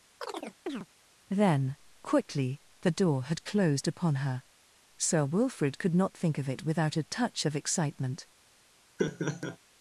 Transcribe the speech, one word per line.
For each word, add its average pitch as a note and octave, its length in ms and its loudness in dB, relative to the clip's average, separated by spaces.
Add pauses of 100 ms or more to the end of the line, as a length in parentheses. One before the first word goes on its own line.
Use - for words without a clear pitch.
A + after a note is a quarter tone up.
(1300)
Then, D3+ 480 4 (260)
quickly, C#3+ 580 0 (200)
the F#3 100 2
door D3+ 340 2
had D#3+ 200 -4
closed E3 420 2
upon D#3+ 300 0
her. C3 260 -2 (540)
Sir D#3 280 0
Wilfrid D#3+ 540 0
could F3 160 0
not F#3 220 2
think D#3 220 0
of C#3 100 -4
it C3 140 -6
without D#3 340 0
a D#3 60 0
touch - 420 -4
of D3+ 100 0
excitement. C#3+ 720 -4 (1500)